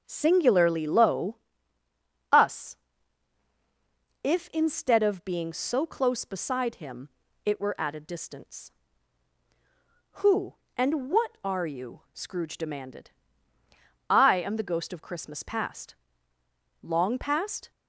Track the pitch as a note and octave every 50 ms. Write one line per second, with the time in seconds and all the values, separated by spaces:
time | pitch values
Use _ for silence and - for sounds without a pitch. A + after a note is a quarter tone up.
0 | _ - - - - D#4+ F4+ F#4 D#4 C4 G3+ F3+ E3+ E3+ E3 E3 D#3 D3+ E3 A3
1 | A#3 F3 C3+ B2+ D3+ G3+ A#3 _ _ _ _ _ _ _ _ _ _ _ _ _
2 | _ _ _ _ _ _ - C#4 A3+ C#3+ - - - - - _ _ _ _ _
3 | _ _ _ _ _ _ _ _ _ _ _ _ _ _ _ _ _ _ _ _
4 | _ _ _ _ - C4+ D#4+ F4 - - - D#4+ D#4 D#4+ - - - - A#3 A3
5 | G#3+ G#3 G3+ F3+ _ F#3+ F3+ E3+ E3 E3 D#3+ - - - - B3+ C4+ A#3 - -
6 | C4 B3 B3+ - - _ G3+ F3+ - - B3 B3+ B3+ B3 A#3+ _ D#3+ C3+ B2 A#2+
7 | C3+ - _ _ _ _ _ _ _ G#3 G#3 - G3+ G3+ - - D#3+ D3 D3+ D#3
8 | D3+ - F3 E3+ - - - C#3 - _ - - - - _ _ _ _ _ _
9 | _ _ _ _ _ _ _ _ _ _ _ _ _ _ _ _ _ _ _ _
10 | _ _ _ - - G4+ F#4 G#3 C3+ G#2+ _ _ _ _ _ - B3+ C#4 D#4 C#4+
11 | B3+ C4 D#4+ A4 A#4+ G#4+ _ _ - G3 F#3+ F#3 F3 D#3+ C#3+ B2 B2+ A#2+ C#3+ D#3+
12 | _ _ _ - - - - F3+ E3 D3+ - - E3 D#3 D3+ C#3 C3 C3 B2+ C3
13 | - - _ _ _ _ _ _ _ _ _ _ _ _ _ _ _ _ _ _
14 | _ _ F#3+ A3 C4 B3+ G3 F3+ - G3 G#3+ A3 G#3 - F3 E3+ - - F#3 D#3+
15 | - - F3 E3 - - D3+ - - - - A3+ F#3 - - - - - - _
16 | _ _ _ _ _ _ _ _ _ _ _ _ _ _ _ _ - D#3+ E3 E3
17 | F3+ G#3 B3 B3+ - C#4+ C#4+ D#4 G4 G#4 - - - - _ _ _